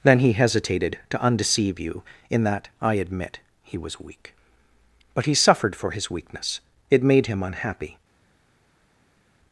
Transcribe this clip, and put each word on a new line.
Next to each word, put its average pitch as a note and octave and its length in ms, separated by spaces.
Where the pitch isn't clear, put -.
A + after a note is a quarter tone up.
Then C3 160
he B2+ 140
hesitated G2+ 640
to - 120
undeceive G#2 580
you E2 240
in A#2 140
that, G2+ 260
I A2 140
admit, F#2 440
he - 160
was E2 220
weak. - 340
But B2+ 120
he D3 80
suffered C3 420
for F2+ 160
his G2 180
weakness. - 500
It B2+ 140
made C3+ 220
him G2 180
unhappy. F#2 560